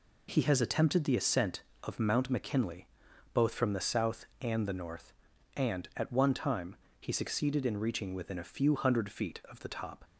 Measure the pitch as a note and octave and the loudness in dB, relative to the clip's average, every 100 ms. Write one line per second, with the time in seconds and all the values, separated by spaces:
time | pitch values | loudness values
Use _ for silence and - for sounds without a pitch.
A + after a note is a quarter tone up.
0 | _ _ - - C3+ C3 A#2 - D#3 F3+ | _ _ 0 2 4 2 2 4 4 4
1 | C#3+ A#2 - - G#2 - _ - - - | 2 0 2 0 0 -4 _ -10 -8 0
2 | G#2+ A#2 B2+ A#2+ - C3+ G2 E2+ - _ | 2 2 2 -2 0 0 0 -6 -16 _
3 | - - - - A2+ - G#2+ G2 - A#2 | -20 -20 -2 2 2 2 0 0 0 0
4 | A2+ A2 - _ A#2+ A2+ G2+ F#2 E2+ E2+ | 0 -2 -14 _ -2 -2 -2 -4 -6 -10
5 | - _ _ _ _ - B2+ F#2 - - | -14 _ _ _ _ -4 -2 -2 -6 -6
6 | A2 A#2+ C#3 B2+ D3+ G#2+ F2 G#2 _ _ | -2 2 2 2 0 -2 -4 -12 _ _
7 | - - - - D3 C#3+ B2+ G#2 A2 - | -6 -4 -4 -2 0 0 0 0 -2 -2
8 | G2 F#2 E2+ F2+ - - C#3+ C#3+ C3 A#2+ | -4 -6 -4 -8 -8 0 2 4 2 2
9 | G#2 - F#2+ - - - - - E2+ F2 | 0 -4 -6 -6 -16 -12 -10 -8 -8 -10
10 | - | -20